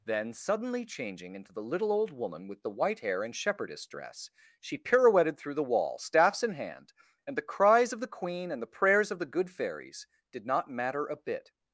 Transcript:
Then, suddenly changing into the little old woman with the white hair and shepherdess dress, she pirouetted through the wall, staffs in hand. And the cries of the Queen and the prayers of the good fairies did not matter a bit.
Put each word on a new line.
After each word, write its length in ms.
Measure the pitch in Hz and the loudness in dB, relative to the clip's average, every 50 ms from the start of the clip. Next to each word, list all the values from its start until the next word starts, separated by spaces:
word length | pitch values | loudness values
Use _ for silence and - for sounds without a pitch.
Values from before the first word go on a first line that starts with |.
| _ | _
Then, 280 | 113 110 107 110 117 113 | -2 -2 -2 -2 -4 -10
suddenly 520 | - - - 208 214 233 254 247 247 233 | -8 -2 -2 -2 -2 -2 -4 -4 -6 -6
changing 500 | 233 - - 127 104 92 87 90 90 95 | -8 -8 -8 -8 -8 -8 -10 -12 -12 -12
into 180 | 98 98 - 95 | -14 -16 -12 -10
the 80 | 107 | -10
little 300 | 104 117 151 180 214 208 | -6 -4 -2 -2 0 0
old 200 | 208 208 220 208 | 2 0 0 -2
woman 360 | 151 123 117 92 78 82 95 | -2 -6 -6 -6 -6 -8 -10
with 160 | 98 98 104 _ | -12 -12 _ _
the 60 | 113 | -8
white 300 | 101 107 156 196 220 - | -2 0 0 0 0 -2
hair 240 | 120 104 92 92 107 | -2 -2 -2 0 -2
and 120 | 117 113 | -4 -6
shepherdess 500 | - - 208 202 - 110 85 76 73 - | -4 -4 -4 -2 -2 -6 -8 -8 -14 -14
dress, 440 | _ - 71 69 60 - - - - _ _ - _ _ _ | _ -12 -12 -12 -12 -14 -16 -18 -18 _ _ -20 _ _ _
she 180 | - - 151 | -12 -10 -10
pirouetted 600 | 143 _ - 240 254 254 233 202 185 165 160 151 | -10 _ 2 4 8 8 8 8 8 4 4 0
through 180 | - - 147 143 | -4 -10 -6 -4
the 80 | 147 147 | -4 0
wall, 340 | 123 120 101 82 69 60 | 2 2 2 2 0 -4
staffs 440 | - - - - 160 165 196 196 - | -8 -10 2 4 6 6 6 4 0
in 100 | - 226 | -4 -4
hand. 420 | 185 139 113 85 71 67 69 _ _ _ _ _ _ _ _ | -4 -6 -8 -10 -10 -14 -20 _ _ _ _ _ _ _ _
And 100 | 143 139 | -6 -6
the 40 | 147 | -6
cries 500 | - - - - 196 202 220 240 247 226 | -6 -6 2 6 6 8 8 8 6 2
of 80 | 247 220 | -2 -8
the 80 | 247 | -8
Queen 420 | - - - 190 180 175 175 180 175 | -10 -6 -6 -6 -4 -4 -6 -6 -6
and 120 | 151 120 | -6 -6
the 40 | 113 | -8
prayers 460 | _ _ - 190 190 196 208 208 202 | _ _ 4 6 6 6 6 4 0
of 80 | 208 170 | -2 -6
the 60 | 156 | -6
good 240 | 135 120 165 190 180 | -2 0 -2 -2 -2
fairies 580 | - - 123 95 80 76 64 67 76 - - _ _ _ _ _ | -2 -4 -4 -4 -4 -8 -12 -14 -16 -18 -20 _ _ _ _ _
did 140 | - 127 98 | -14 -12 -4
not 240 | 120 131 156 - - | 0 -2 -2 -2 -2
matter 360 | 131 120 123 127 139 143 147 | -6 -4 -4 -2 -2 -4 -4
a 100 | - 151 | -6 -8
bit. 360 | - _ - 107 - _ - _ _ _ _ | -8 _ -6 -6 -6 _ -16 _ _ _ _